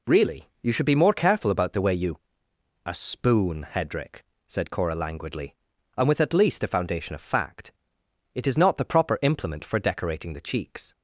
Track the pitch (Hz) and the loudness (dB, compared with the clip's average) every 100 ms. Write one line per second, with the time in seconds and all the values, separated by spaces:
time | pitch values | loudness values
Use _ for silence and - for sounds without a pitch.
0 | - 180 139 69 - _ 117 117 147 143 | 4 4 4 -4 -16 _ -2 0 2 4
1 | 180 - 175 208 107 92 90 104 98 90 | 4 4 2 2 2 0 0 2 2 2
2 | 87 80 _ _ _ _ _ _ 85 85 | -2 -4 _ _ _ _ _ _ -6 -4
3 | - - 123 113 92 78 76 95 80 - | -4 0 2 2 2 -4 -6 -6 -4 -6
4 | - - _ _ _ - 85 - 87 80 | -8 -16 _ _ _ -4 -4 -2 -2 -2
5 | 80 80 78 76 71 _ _ _ _ - | -4 -6 -8 -8 -10 _ _ _ _ -2
6 | 131 151 151 170 208 - - 92 87 85 | 0 2 2 4 2 2 -2 -2 0 -4
7 | - 76 - 123 71 - - _ _ _ | -4 -10 -2 -2 -2 -10 -20 _ _ _
8 | _ _ _ 127 131 127 185 - 127 165 | _ _ _ -4 0 4 2 2 0 2
9 | 160 - 139 156 87 76 - 110 98 - | 2 0 0 0 -4 -8 -4 -2 -2 -2
10 | 87 80 87 80 - 120 80 - - _ | -4 -4 -8 -10 -4 -4 -4 -10 -10 _